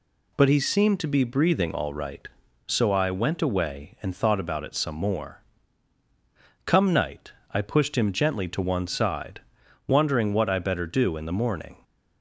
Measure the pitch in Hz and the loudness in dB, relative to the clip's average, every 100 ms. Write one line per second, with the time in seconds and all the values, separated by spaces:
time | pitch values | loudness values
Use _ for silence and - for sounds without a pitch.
0 | _ _ _ - 139 143 - 202 214 196 | _ _ _ 2 4 4 2 2 2 2
1 | 151 139 123 135 170 127 85 78 73 73 | 0 0 0 2 2 2 0 -2 -4 -4
2 | 69 69 - _ _ _ - - 113 98 | -6 -8 -16 _ _ _ -8 0 2 2
3 | 95 92 123 165 147 95 80 69 73 - | 0 0 -2 0 0 0 -2 -6 -14 -8
4 | 98 90 110 101 82 78 73 - - 78 | -6 0 0 0 -2 -6 -6 -6 -6 -2
5 | 101 85 69 - _ _ _ _ _ _ | -2 -2 -6 -16 _ _ _ _ _ _
6 | _ _ _ _ _ _ - 185 196 156 | _ _ _ _ _ _ 2 4 4 2
7 | 71 - - - _ 104 104 151 143 - | 0 -6 -20 -20 _ -4 2 0 2 0
8 | 107 95 151 107 90 - 90 90 90 - | 0 0 -2 -2 -4 -2 0 0 -2 -2
9 | 104 76 - - _ _ _ _ - 139 | -2 -2 -8 -14 _ _ _ _ 0 2
10 | 156 131 107 101 104 95 92 87 85 127 | 4 2 2 2 2 0 0 -2 0 2
11 | 110 80 80 95 120 85 - - _ _ | 0 0 -4 -2 -2 -2 -8 -16 _ _
12 | _ _ | _ _